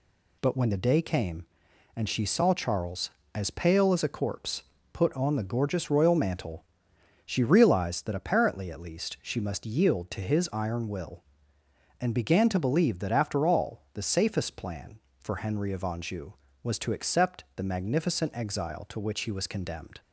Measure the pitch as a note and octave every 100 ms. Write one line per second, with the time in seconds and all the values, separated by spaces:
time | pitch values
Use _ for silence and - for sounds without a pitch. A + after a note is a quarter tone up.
0 | _ _ _ _ B2+ B2+ A#2+ F#2+ A#2+ D#3
1 | - D3+ F#2+ E2 - _ _ _ _ -
2 | G#2+ - G#2 - F3+ - - G2+ F2 F2+
3 | - _ _ G#2+ G2 - E3+ G3 G3 F3
4 | C#3+ - B2 - - - _ _ _ -
5 | B2 C3 C#3 D3 F#2+ B2 C#3+ F3 - D3
6 | E3 E3+ G2+ F2+ E2 - _ _ _ _
7 | _ _ - - A#2+ G3+ G#3+ G2+ F2 -
8 | - G2 - G#3 A#3+ - F2+ D#2+ E2+ E2
9 | - - - A#2+ G#2 G2 A2+ A#2+ F#3+ G2+
10 | F2 - F#2 D#3 F3 A2 G#2+ A#2+ A2 G2
11 | E2+ - _ _ _ _ _ _ _ _
12 | B2 A#2 G#2+ F3 A3+ F#3+ C#3 D3 D3+ F2+
13 | G2 A#2 D#3 C#3+ D#3 D3+ D#2+ A2+ _ -
14 | - - A3 - - - F#2+ D#2 B1 A2
15 | _ _ - F#2+ G#2+ G#2+ G2+ F#2 F#2 E2+
16 | - F2+ C#2+ - _ _ A#2+ A2+ - G#2+
17 | - - F3+ - - - G2 F#2 F#2+ D3
18 | F3 - G#2 - A2 G2 E2 D#2+ - A2
19 | G#2 G#2 - F#2+ - G2 F2 D#2+ D#2+ -
20 | _